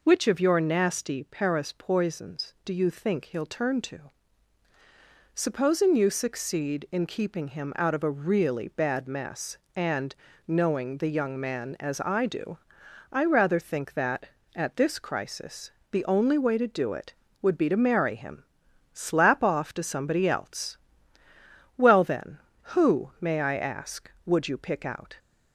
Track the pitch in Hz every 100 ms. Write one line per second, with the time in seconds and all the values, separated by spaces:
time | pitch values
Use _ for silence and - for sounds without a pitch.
0 | - 349 - 175 185 170 160 165 180 -
1 | - 135 - - 196 160 143 - - 185
2 | 175 - 95 - - _ - 180 185 -
3 | 226 156 - 170 151 - 240 262 - -
4 | 147 _ _ _ _ _ _ _ - _
5 | - _ _ - 240 220 277 320 381 277
6 | 202 - 240 - - 170 143 147 - 180
7 | 170 - 208 180 139 147 143 - 165 156
8 | 156 143 156 208 160 120 - - 151 131
9 | 131 139 123 - - - _ - 170 143
10 | 135 - - - - 165 170 143 127 139
11 | 160 151 139 135 131 127 123 - 143 139
12 | - 208 247 - - 170 _ - - -
13 | - 262 330 269 190 170 - 151 139 -
14 | 127 127 - _ _ - 147 - 294 -
15 | - 110 104 - - - - _ _ 196
16 | - 190 247 294 254 226 240 - 120 85
17 | - _ _ _ 190 165 151 196 247 226
18 | 131 110 76 73 _ _ _ _ _ -
19 | - 160 180 254 220 156 156 - 160 143
20 | 143 165 185 131 - - - - _ _
21 | _ _ - - - - _ - 247 196
22 | 170 135 - 147 _ _ - 370 302 135
23 | - _ 170 156 139 139 135 101 - -
24 | - _ - 170 147 131 - 151 139 113
25 | - - _ _ _